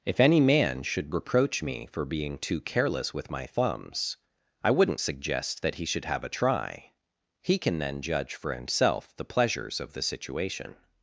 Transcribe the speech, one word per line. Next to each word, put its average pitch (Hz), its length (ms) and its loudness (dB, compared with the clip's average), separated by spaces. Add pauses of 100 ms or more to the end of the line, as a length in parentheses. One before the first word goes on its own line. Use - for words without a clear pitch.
If - 140 0
any 151 200 8
man 131 440 4
should 76 300 -4
reproach 123 480 0
me 62 260 -6
for - 180 -4
being 73 320 -4
too - 220 -2
careless 73 540 -2
with - 160 -6
my 67 160 -4
thumbs, 62 720 -4 (460)
I 107 80 6
wouldn't 139 300 4
suggest 69 600 -4
that 76 140 0
he 85 100 -4
should 78 200 -4
have 69 180 -2
a 64 60 -8
try: 58 640 -2 (500)
he 190 160 0
can 90 220 0
then 71 220 -2
judge 71 340 -2
for 71 180 -6
himself 64 640 0
the - 80 -8
pleasures 87 560 -2
of 62 120 -10
the 65 80 -8
situation. 67 760 -6 (280)